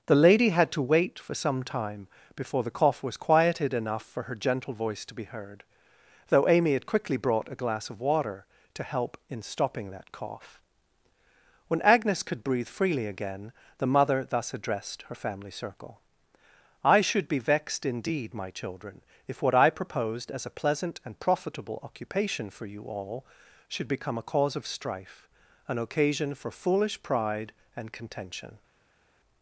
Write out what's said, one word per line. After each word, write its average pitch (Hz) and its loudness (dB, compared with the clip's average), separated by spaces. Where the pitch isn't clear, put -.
The - 8
lady 202 8
had 165 4
to 160 0
wait 156 2
for - -8
some 131 -2
time 104 -6
before 131 -4
the 113 -4
cough 143 2
was 127 -6
quieted 160 2
enough 110 -4
for - -10
her 123 -8
gentle 127 -2
voice 110 -4
to - -16
be 107 -8
heard, 101 -14
though 139 6
Amy 170 6
had 131 0
quickly 208 0
brought 113 0
a 131 -10
glass 110 -4
of 104 -12
water 120 0
to - -8
help 123 -4
in 117 -8
stopping 120 -4
that 95 -14
cough. - -12
When 160 -2
Agnes 214 4
could 123 -8
breathe 123 0
freely 165 -2
again, 101 -6
the 131 0
mother 135 4
thus - -2
addressed - -6
her - -12
family 101 -6
circle: - -12
"I 180 8
should 190 0
be 151 0
vexed 147 0
indeed, 123 -4
my 95 -6
children, 95 -10
if - -6
what 131 6
I 127 10
proposed 120 -4
as - -8
a - -12
pleasant 151 -2
and 110 -12
profitable 135 -2
occupation 135 -4
for - -12
you 104 -10
all, 104 -8
should - -8
become 131 -2
a 113 -8
cause 143 2
of 147 -6
strife, - -8
an 127 -2
occasion 143 0
for - -8
foolish 196 -2
pride 107 -2
and 110 -10
contention. - -12